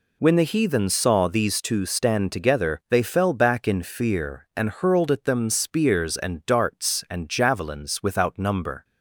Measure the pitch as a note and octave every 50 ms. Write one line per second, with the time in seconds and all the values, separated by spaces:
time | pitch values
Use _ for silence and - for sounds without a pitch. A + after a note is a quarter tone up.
0 | _ _ _ _ C3+ D#3 E3+ E3+ E3 - - G#3+ A3+ F#3+ C#3+ A#2 G2+ F#2 - -
1 | - B2+ A2 G2 F2+ F2 E2+ A2 G#2+ G#2 - - - - A#2 G#2 F#2 - - -
2 | - A#2 A2 G#2 G2 F2+ - F#2+ F2 A#2+ C#3+ B2+ F2+ D#2+ D#2 - _ _ B2 A#2+
3 | A#2 - - F3 F#3 F#3 D3+ A2 A#2+ A#2+ A#2+ A#2 - A2+ G2 F#2 E2+ - - -
4 | A#2+ A#2 G2+ F2 D2+ C#2+ C2+ B1+ _ _ _ - A2 G#2+ - - - F#3 F#3 F3+
5 | E3+ C#3+ C#3+ - _ - B2+ A#2+ A#2 A2 - - - - - D#3+ D#3 C3+ G2+ F2
6 | E2 D#2+ - - - F#2 F2 D#2 _ - B2 A#2+ G#2+ - _ _ - - - -
7 | - _ G2 F2 E2 D#2 - - B2 B2 C3+ G2+ E2 D2+ D2 D2 D2 C#2+ - -
8 | - G2 - G2 F2+ F2 _ - F#2+ G2+ G2+ F#2+ D#2+ D2+ C2+ C#2 _ _ _ _